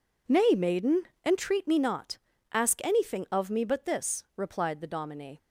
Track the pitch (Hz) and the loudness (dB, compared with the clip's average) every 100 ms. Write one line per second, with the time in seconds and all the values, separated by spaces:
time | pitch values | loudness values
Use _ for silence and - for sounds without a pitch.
0 | _ _ - 302 466 233 175 180 226 349 | _ _ 0 4 6 4 2 0 2 2
1 | 339 _ 302 381 - 392 294 320 262 175 | 0 _ 0 0 0 -2 2 2 2 -2
2 | - - _ _ _ 220 233 - - 440 | -8 -16 _ _ _ 0 0 0 0 0
3 | - 190 - 190 190 220 220 277 - 302 | 0 -6 -2 -2 0 -2 0 -2 -2 -4
4 | - - _ - 190 - 165 151 160 160 | -4 -8 _ -8 -6 -2 -4 -4 -8 -8
5 | 151 147 143 147 _ | -8 -10 -12 -16 _